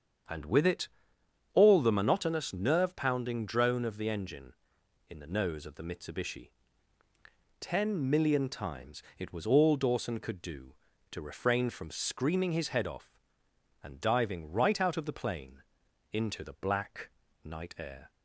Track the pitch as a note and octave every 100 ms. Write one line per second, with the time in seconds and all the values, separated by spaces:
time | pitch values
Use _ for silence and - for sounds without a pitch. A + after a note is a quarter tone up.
0 | _ _ - D#2+ D2+ B2+ F3 - - _
1 | _ _ _ _ _ - G#3+ F#3+ A#2 G#2
2 | G#2 F#3 G3 D#3+ - F2+ G#2+ E3 F#3 -
3 | C3+ B2+ A#2+ A#2+ G#2 A#2+ B2 B2 A#2+ G#2
4 | G#2+ G#2+ F#2 D2+ C2 - _ _ _ _
5 | _ D#2 D2 G2 F#2+ D#2 D2 C#2+ E2 F2
6 | - E2+ F2 - - _ _ _ _ _
7 | _ _ - _ _ _ - F#3 G#3+ G3
8 | C3 D3+ D#3 C#3+ C3 - F#2+ C2+ C2 D2
9 | - - F#2 F2 G#2 C3+ D#3 C#3+ C3 A#2+
10 | - A2+ - F#2+ F2 C#2+ C2 - _ _
11 | _ - D2 - B2 B2 B2 - D#2+ -
12 | - - C3 F#3 F#3 E3 D#3+ B2 F#2+ C2+
13 | - _ _ _ _ _ _ _ D2+ C#2+
14 | A2 B2 A2 F2+ D#2 F#2 D#3+ G#3+ F#3 -
15 | D3+ - A#2 E2 C2 C2+ _ _ _ _
16 | _ A2 A2 - D2 C#2+ F#2+ G2 G2+ -
17 | - _ _ _ D#2+ D#2+ F2 - D2 C2+
18 | C#2 _